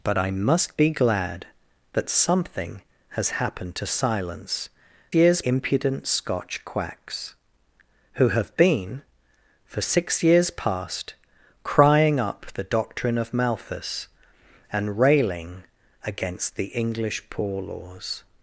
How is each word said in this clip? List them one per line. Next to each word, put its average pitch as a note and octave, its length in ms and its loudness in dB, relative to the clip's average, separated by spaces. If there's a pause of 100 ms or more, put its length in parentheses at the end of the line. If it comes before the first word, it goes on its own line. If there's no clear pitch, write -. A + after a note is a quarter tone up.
But G2+ 140 0
I F#2+ 140 0
must G#2 460 0
be D3+ 120 4
glad G2 560 0 (480)
that - 160 -2
something G2 720 -2 (280)
has - 220 -2
happened F#2 440 -4
to - 100 -4
silence F#2+ 840 -4 (440)
years E3+ 340 6
impudent C3+ 600 0
Scotch - 600 -4
quacks, - 680 -8 (800)
who C3 160 4
have G#2 280 -2
been, C3+ 460 2 (640)
for - 160 -6
six - 400 -2
years E3+ 280 6
past, - 640 -4 (500)
crying D3+ 560 6
up - 340 -4
the G2 100 -6
doctrine A#2 540 -2
of A#2 160 -4
Malthus, A#2+ 760 -4 (640)
and G#2 280 -2
railing F#2 640 2 (400)
against F#2 540 -6
the G2 80 -2
English A2+ 640 -4
poor G2 320 -4
laws. F2+ 640 -10 (200)